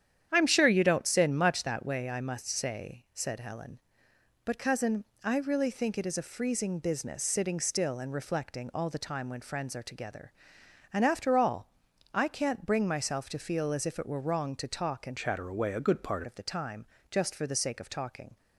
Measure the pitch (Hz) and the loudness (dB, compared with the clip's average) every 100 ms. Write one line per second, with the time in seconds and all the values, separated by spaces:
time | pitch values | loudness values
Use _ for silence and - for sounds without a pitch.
0 | _ _ _ 339 320 - 285 185 180 165 | _ _ _ 4 6 8 8 8 6 4
1 | - - 160 139 175 - 135 120 - 135 | 4 4 4 6 4 2 -4 -4 -2 -4
2 | 127 123 131 123 - - 131 107 95 120 | -4 -4 -4 -6 -4 -2 -2 -4 -10 -14
3 | _ - - 113 117 113 - - _ _ | _ -6 -6 -4 -8 -10 -12 -16 _ _
4 | _ _ _ _ - 233 269 262 233 220 | _ _ _ _ -6 -2 0 2 2 0
5 | - _ 214 269 277 285 269 - 233 202 | -4 _ -2 0 2 2 2 0 -2 0
6 | 185 170 - - 247 240 202 180 170 151 | -2 -4 -6 -4 -2 0 -2 0 0 -2
7 | - - - - 185 175 - - 160 123 | -4 -4 -2 0 0 0 0 0 0 0
8 | 131 143 - 165 135 127 123 - 165 156 | -4 -4 -2 -2 -2 -8 -6 -2 -2 -4
9 | - 139 127 123 - 143 135 123 - 123 | -6 -6 -4 -8 -6 -6 -4 -6 -10 -10
10 | 110 - - _ - - - - - 202 | -10 -10 -16 _ -20 -20 -20 -20 -4 2
11 | 247 320 269 254 220 101 - _ _ _ | 4 4 4 4 4 0 -10 _ _ _
12 | _ 196 294 - 285 254 - 220 196 151 | _ -2 -2 0 0 0 2 2 2 0
13 | - 135 - 151 - 165 151 147 165 - | 0 -2 -4 -8 -2 0 0 0 -2 -4
14 | - 143 139 165 139 139 131 - 170 135 | -4 -4 0 0 -2 -4 -6 -2 -2 -4
15 | - 127 - 95 90 98 107 98 143 165 | -8 -4 -2 -2 -2 0 0 2 2 2
16 | - 95 85 - - 175 135 107 - _ | 2 -2 -4 -8 -6 -4 -6 -8 -14 _
17 | _ 196 175 - 147 135 135 117 - - | _ 0 0 -2 -2 0 -2 -4 -8 -6
18 | 127 - 80 - _ | -8 -10 -18 -20 _